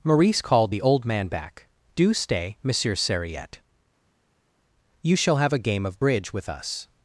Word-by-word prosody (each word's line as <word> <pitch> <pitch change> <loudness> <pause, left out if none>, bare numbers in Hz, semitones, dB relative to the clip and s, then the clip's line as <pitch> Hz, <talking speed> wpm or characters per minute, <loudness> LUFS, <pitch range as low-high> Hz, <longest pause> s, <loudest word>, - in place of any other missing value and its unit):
Maurice 165 +7 +4
called 115 -5 +3
the 105 -1 -4
old 135 -1 +3
man 105 -5 -2
back. - - -10 0.3
"Do 185 +6 +4
stay, 95 - -3
Monsieur 125 -4 0
Sariette. 85 -5 -3 1.4
You 170 +2 +3
shall 170 -4 +3
have 145 +1 +2
a 145 - +2
game 100 -4 -2
of 95 0 -7
bridge 125 -9 0
with - - -8
us. - - -7
120 Hz, 160 wpm, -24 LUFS, 100-150 Hz, 1.4 s, Maurice